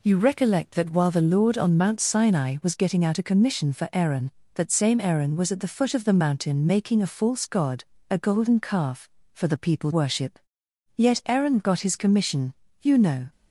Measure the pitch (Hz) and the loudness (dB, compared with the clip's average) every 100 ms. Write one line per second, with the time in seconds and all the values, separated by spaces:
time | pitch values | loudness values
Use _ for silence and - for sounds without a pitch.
0 | 208 190 240 285 240 185 160 - 170 170 | 2 4 2 2 0 0 -2 -4 0 2
1 | 180 170 160 190 226 233 180 165 190 220 | 2 2 2 2 2 0 2 2 2 0
2 | - 214 226 175 131 143 180 - 185 180 | -2 0 2 2 -2 -4 -6 -2 -2 0
3 | 165 160 - 196 247 - 147 135 - 185 | 0 -2 0 2 2 0 -4 -4 -4 -2
4 | 165 135 131 - - - 170 - 208 233 | 0 -2 -6 -10 -12 -6 -4 0 2 2
5 | 196 156 143 151 180 190 185 - 269 262 | 0 0 0 -2 -4 -4 -6 -4 -4 -2
6 | 214 190 151 139 147 143 156 202 - 226 | 2 2 2 -2 -2 0 2 0 0 -2
7 | 190 - 220 254 - 202 139 127 - - | -2 -2 -2 -2 -4 -2 -2 -6 -12 -20
8 | _ 190 208 202 226 233 - 196 139 131 | _ -2 0 0 2 0 0 -2 -2 -6
9 | - _ _ - 160 156 170 156 151 165 | -16 _ _ -6 -2 -2 -2 -2 0 0
10 | 135 - 131 _ _ _ _ _ _ - | -2 -4 -6 _ _ _ _ _ _ 0
11 | 240 233 - 254 294 240 196 180 196 - | 0 0 -2 -2 0 0 0 -2 -2 -2
12 | 202 202 - 143 131 - _ _ 285 277 | 2 2 0 -4 -6 -8 _ _ 2 4
13 | 190 131 127 _ _ | 4 0 -8 _ _